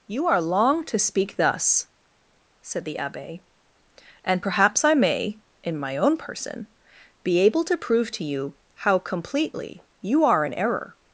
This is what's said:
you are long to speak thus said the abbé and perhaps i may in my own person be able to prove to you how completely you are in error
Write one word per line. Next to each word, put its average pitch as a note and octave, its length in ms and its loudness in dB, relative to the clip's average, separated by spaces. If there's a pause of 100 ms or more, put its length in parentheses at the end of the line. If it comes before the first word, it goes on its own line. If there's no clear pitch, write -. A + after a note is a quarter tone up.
you C4 200 -2
are G#3+ 140 4
long A3 440 2
to - 120 -4
speak G3 380 -2
thus - 520 0 (720)
said F3+ 240 -8
the D#3 100 -6
abbé D3+ 460 -8 (840)
and F#3 180 0
perhaps G3 440 2
i D4+ 100 6
may F#3 460 2 (220)
in E3 160 -4
my C3+ 180 -4
own B3 200 2
person - 520 -12 (540)
be F3 180 2
able A3 260 4
to F4+ 100 0
prove A#3 360 0
to - 120 -8
you C#3+ 320 -4 (180)
how F#3+ 240 2
completely - 840 -4 (160)
you C#4 240 2
are E3+ 220 4
in - 80 -6
error - 420 -4 (180)